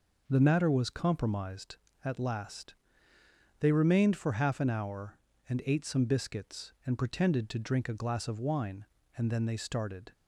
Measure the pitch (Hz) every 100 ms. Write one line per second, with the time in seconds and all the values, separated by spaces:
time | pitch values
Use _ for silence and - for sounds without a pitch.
0 | _ _ _ 135 143 170 170 131 120 -
1 | 175 165 113 101 95 95 - - _ _
2 | 135 123 127 110 101 - - _ _ _
3 | _ _ _ _ _ _ 151 151 160 185
4 | 208 190 156 107 143 - 131 110 101 101
5 | 104 - _ _ - 123 135 151 - 135
6 | 120 131 - 110 - - - _ - 123
7 | 131 - 185 139 110 120 110 131 120 110
8 | 117 117 - 110 131 156 104 98 - _
9 | _ - 117 117 113 113 - 123 107 92
10 | 107 _